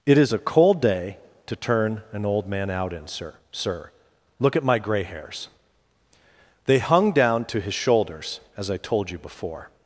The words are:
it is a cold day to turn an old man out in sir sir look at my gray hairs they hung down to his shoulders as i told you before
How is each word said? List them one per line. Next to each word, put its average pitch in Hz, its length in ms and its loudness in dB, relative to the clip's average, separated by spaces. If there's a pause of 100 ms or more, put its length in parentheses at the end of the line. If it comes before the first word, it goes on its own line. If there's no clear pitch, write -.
it 143 120 8
is 139 160 4
a 104 60 -2
cold 170 420 4
day 95 380 -2 (260)
to 117 100 -8
turn 110 560 0
an 104 140 -6
old 101 220 -2
man 98 240 -4
out 92 200 -4
in 80 160 -12
sir - 280 -12 (160)
sir 87 400 -8 (480)
look 135 160 2
at 160 80 0
my 123 160 2
gray 101 240 -2
hairs 82 460 -14 (1160)
they 135 140 4
hung 185 320 2
down 117 340 2
to 110 160 -4
his 95 140 -6
shoulders 82 640 0 (180)
as 101 140 -6
i 95 60 -4
told 101 340 -2
you 90 80 -10
before - 500 -12 (160)